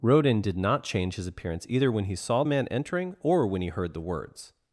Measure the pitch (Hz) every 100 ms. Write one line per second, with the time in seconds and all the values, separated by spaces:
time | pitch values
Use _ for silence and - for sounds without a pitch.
0 | 117 147 143 110 101 90 98 131 - 104
1 | 92 95 90 - 90 85 - 123 135 110
2 | 95 92 - 120 147 139 - 117 143 180
3 | 185 185 147 175 110 95 90 90 90 85
4 | 82 82 - - - _ _